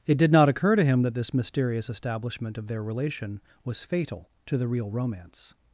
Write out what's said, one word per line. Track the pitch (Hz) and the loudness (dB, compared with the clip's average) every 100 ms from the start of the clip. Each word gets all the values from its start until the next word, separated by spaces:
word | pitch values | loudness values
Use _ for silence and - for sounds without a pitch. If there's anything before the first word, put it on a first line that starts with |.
| - | 0
It | 143 | 4
did | 160 | 6
not | 160 143 | 8 6
occur | 135 190 | 4 2
to | 220 | 4
him | 147 127 | 4 4
that | 123 | 2
this | 120 117 | -2 -2
mysterious | 131 113 - 127 113 110 | -2 -2 -2 -2 -2 -4
establishment | 110 123 113 117 - 113 107 | -8 -6 -6 -6 -8 -8 -8
of | 107 | -8
their | 110 | -6
relation | 107 117 147 - 107 101 _ _ | -4 -4 -4 -6 -10 -10 _ _
was | 127 117 | -8 -8
fatal | - 175 156 87 - _ - | -4 -4 -4 -8 -14 _ -4
to | 135 | -2
the | 120 | 0
real | 120 104 | -2 -2
romance. | 113 127 95 85 - - _ _ | -4 -4 -6 -14 -20 -20 _ _